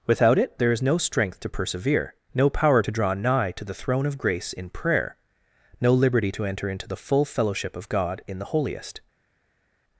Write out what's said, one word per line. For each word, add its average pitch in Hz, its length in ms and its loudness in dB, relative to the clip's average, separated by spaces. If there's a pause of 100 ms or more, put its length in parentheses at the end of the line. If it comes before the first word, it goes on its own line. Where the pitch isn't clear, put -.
Without 120 320 6
it - 180 -2
there 120 140 2
is 117 100 0
no 135 160 2
strength 104 440 -2
to 110 80 -6
persevere, 92 640 -2 (180)
no 135 160 4
power 139 320 4
to 107 120 0
draw 104 220 0
nigh 107 380 0
to - 140 -10
the 98 80 -8
throne 131 320 -2
of 143 120 -4
grace 95 360 -2
in 92 160 -10
prayer, 120 480 -2 (640)
no 123 120 6
liberty 123 380 2
to 107 140 -4
enter 98 240 -4
into 95 180 -8
the 95 100 -6
full 143 280 0
fellowship 101 500 -2
of 87 140 -10
God 92 360 -2
in 92 140 -8
the - 120 -8
Holiest. 120 500 -4 (1000)